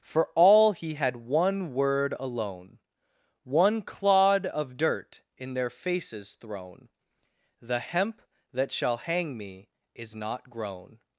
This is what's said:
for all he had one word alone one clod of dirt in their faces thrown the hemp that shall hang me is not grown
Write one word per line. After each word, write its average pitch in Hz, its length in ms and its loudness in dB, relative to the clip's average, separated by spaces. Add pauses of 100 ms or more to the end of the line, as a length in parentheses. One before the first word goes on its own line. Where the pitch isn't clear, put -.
for - 340 0
all 208 380 8
he 160 220 -6
had 135 200 -2
one 156 580 -2
word 139 460 0
alone 104 600 -6 (640)
one 185 380 2
clod 196 640 4
of 135 320 -4
dirt 131 460 -4 (140)
in 131 180 -8
their 127 140 -2
faces 165 640 -6
thrown 95 540 -12 (720)
the 120 200 -2
hemp 190 420 -2 (300)
that 131 200 0
shall 120 260 0
hang 165 400 -4
me 98 320 -12 (240)
is 113 220 -10
not 110 340 -8
grown 101 500 -10 (180)